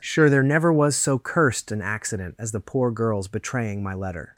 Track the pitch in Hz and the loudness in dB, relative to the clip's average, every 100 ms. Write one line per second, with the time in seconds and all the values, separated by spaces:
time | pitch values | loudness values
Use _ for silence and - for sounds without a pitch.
0 | - - 151 139 135 156 170 151 147 131 | -2 4 6 6 4 4 4 4 4 2
1 | - 131 - 175 143 - - 107 92 107 | 0 -2 -2 2 2 0 -6 -6 -4 -6
2 | - 107 90 - 113 107 - 135 123 110 | -6 -6 -8 -8 -8 -8 -4 0 0 0
3 | 113 104 95 107 - 127 110 101 98 95 | 0 -2 -4 -8 -4 -4 -4 -4 -6 -6
4 | 95 85 - | -6 -8 -12